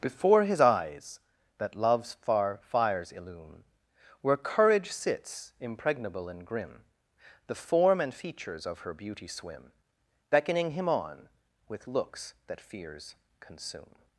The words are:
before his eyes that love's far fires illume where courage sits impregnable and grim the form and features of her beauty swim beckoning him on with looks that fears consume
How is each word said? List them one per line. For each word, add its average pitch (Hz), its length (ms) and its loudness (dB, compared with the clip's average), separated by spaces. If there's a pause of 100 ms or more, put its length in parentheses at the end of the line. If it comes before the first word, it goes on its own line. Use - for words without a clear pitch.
before 202 440 4
his 196 140 -2
eyes 87 600 4 (400)
that 104 160 -6
love's 113 420 2
far 101 460 0
fires 104 480 0
illume 85 520 -16 (580)
where 139 160 2
courage 214 540 4
sits - 680 -6
impregnable 113 680 -4
and 87 160 -12
grim 90 380 -8 (640)
the 117 100 -6
form 180 460 4
and 135 120 -2
features 101 540 -12
of 85 160 -8
her 87 120 -8
beauty 98 340 -12
swim 73 460 -16 (560)
beckoning 165 440 2
him 175 160 -4
on 80 420 -4 (360)
with 107 220 -12
looks - 480 -6 (120)
that - 140 -12
fears 78 540 -16 (240)
consume - 560 -18 (240)